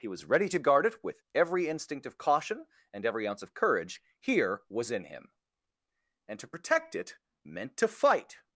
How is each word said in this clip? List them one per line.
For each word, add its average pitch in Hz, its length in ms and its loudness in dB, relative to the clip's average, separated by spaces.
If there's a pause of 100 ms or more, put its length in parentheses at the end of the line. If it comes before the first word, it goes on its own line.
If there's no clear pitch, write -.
He 117 60 -10
was 90 180 -8
ready 160 240 2
to 180 80 0
guard 143 300 4
it - 160 -4
with - 180 -8 (140)
every 170 320 2
instinct 151 400 -8
of - 100 -14
caution 156 480 0 (260)
and 101 140 -8
every 110 220 0
ounce 101 160 -4
of - 100 -16
courage 95 480 0 (180)
here 117 480 0
was 110 220 -4
in 104 140 -4
him. 71 240 -16 (1000)
And 104 120 -10
to 127 80 -14
protect 320 480 -2
it - 240 -8 (260)
meant 85 320 -10
to 226 100 2
fight. 220 540 2 (140)